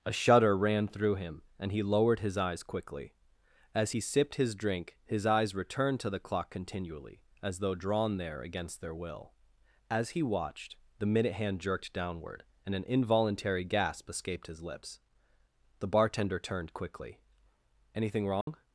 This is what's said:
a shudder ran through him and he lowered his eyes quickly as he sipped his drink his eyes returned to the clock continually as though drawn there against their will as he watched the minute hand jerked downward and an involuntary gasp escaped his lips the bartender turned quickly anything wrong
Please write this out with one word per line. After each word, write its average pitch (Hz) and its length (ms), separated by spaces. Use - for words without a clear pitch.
a 110 80
shudder 113 460
ran 104 300
through 101 280
him 85 280
and 98 120
he 107 120
lowered 107 380
his 98 160
eyes 90 260
quickly 71 500
as 110 160
he 117 120
sipped 143 360
his 123 180
drink 98 500
his 104 220
eyes 110 300
returned 135 460
to 113 80
the 95 100
clock - 320
continually 85 720
as 95 180
though 95 160
drawn 104 420
there 78 240
against 85 380
their 82 160
will 82 380
as 113 200
he 170 120
watched 98 540
the 101 80
minute 107 280
hand 98 260
jerked 92 340
downward 87 500
and 101 80
an 95 100
involuntary 110 800
gasp 92 460
escaped - 380
his 82 140
lips - 380
the 101 80
bartender 104 520
turned 87 340
quickly - 460
anything 107 340
wrong 101 280